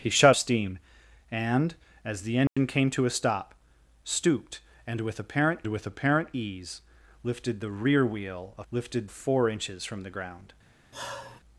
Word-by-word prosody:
He 115 Hz, -, -1 dB
shut 135 Hz, +5 st, +10 dB
steam, 100 Hz, -8 st, 0 dB, 0.5 s
and, 125 Hz, +9 st, +1 dB, 0.3 s
as 105 Hz, -3 st, -6 dB
the 115 Hz, +3 st, 0 dB
engine 135 Hz, 0 st, +3 dB
came 135 Hz, +1 st, +3 dB
to 130 Hz, -1 st, +1 dB
a -, -, +3 dB
stop, -, -, 0 dB, 0.5 s
stooped, -, -, +1 dB, 0.3 s
and, 115 Hz, 0 st, -4 dB
with 110 Hz, -1 st, -5 dB
apparent 150 Hz, -, +1 dB
with 105 Hz, -1 st, -4 dB
apparent 145 Hz, -, +2 dB
ease, 100 Hz, -, -7 dB, 0.4 s
lifted 120 Hz, -2 st, -4 dB
the 105 Hz, -1 st, -6 dB
rear 135 Hz, +6 st, +4 dB
wheel 95 Hz, -4 st, -7 dB
a 105 Hz, -, -11 dB
lifted 120 Hz, -2 st, -4 dB
four 125 Hz, +4 st, +1 dB
inches 100 Hz, -4 st, -5 dB
from 100 Hz, -4 st, -7 dB
the 95 Hz, -, -12 dB
ground. 90 Hz, 0 st, -11 dB
115 Hz, 150 wpm, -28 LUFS, 100-130 Hz, 0.5 s, shut